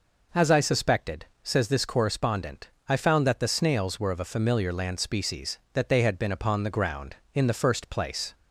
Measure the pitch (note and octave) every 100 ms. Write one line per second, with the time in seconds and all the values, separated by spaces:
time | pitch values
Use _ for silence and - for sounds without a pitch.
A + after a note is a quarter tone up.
0 | _ _ _ F3 D#3 D3+ - C3 - A#2
1 | - D2+ - _ - C#3+ A2+ C3+ - B2
2 | G#2+ - B2 G#2 E2 C#2 - _ - C3+
3 | E3+ D#3 C3+ A#2+ A#2+ - E3 B2+ F#2+ -
4 | G2+ F2 F2+ A#2 A2 A#2+ F#2 F2 F#2 F#2
5 | - G#2 - D2 C2+ - _ C3+ A#2+ C3
6 | A#2 F#2 G#2+ F#2+ A2+ G#2 G#2 G2 F2+ C#2+
7 | C#2 - _ C#3+ B2+ A2 C3+ A#2 - -
8 | D2 - - _ _